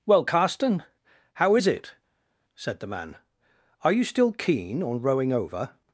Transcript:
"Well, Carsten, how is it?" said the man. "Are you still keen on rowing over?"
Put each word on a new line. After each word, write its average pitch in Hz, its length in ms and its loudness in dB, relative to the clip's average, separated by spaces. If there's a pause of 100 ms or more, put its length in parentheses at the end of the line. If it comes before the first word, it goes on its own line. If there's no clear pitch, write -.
"Well, 190 180 6
Carsten, 185 600 0 (500)
how 196 220 4
is 220 100 2
it?" 123 300 -2 (600)
said - 240 -8
the 104 80 -12
man. 85 300 -12 (680)
"Are 160 80 2
you 233 140 0
still 247 260 0
keen 123 500 -2
on 120 200 -4
rowing 131 320 0
over?" 95 380 -4 (220)